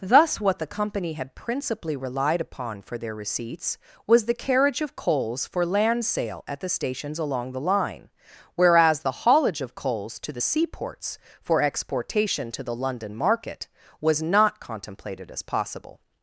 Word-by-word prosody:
Thus, 275 - +7
what 195 -2 +2
the 160 - -5
company 200 -3 -3
had 135 -4 -8
principally 225 - -3
relied 135 +5 0
upon 120 -9 -7
for 120 - -7
their 115 -1 -6
receipts 115 +7 -3 0.3
was 230 0 +7
the 235 - +2
carriage 265 +4 +2
of 300 -3 -4
coals 130 -3 0
for 180 - -1
land 220 +6 +2
sale - - -1
at 140 0 -6
the 185 - -5
stations 145 0 -2
along 130 -5 -2
the 130 0 -6
line, 195 +6 0 0.5
whereas 165 -3 +7
the 135 -3 -4
haulage 245 - +5
of 125 -2 -7
coals 115 -4 -4
to 150 - -6
the 120 - -6
seaports 335 - -1 0.2
for - - +2
exportation 210 - 0
to - - -5
the 120 - -4
London 120 -4 -4
market 205 - -1 0.3
was 155 0 +2
not 205 +6 +4
contemplated 100 -3 -10
as - - -5
possible. - - -5
160 Hz, 165 wpm, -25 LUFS, 125-210 Hz, 0.5 s, Thus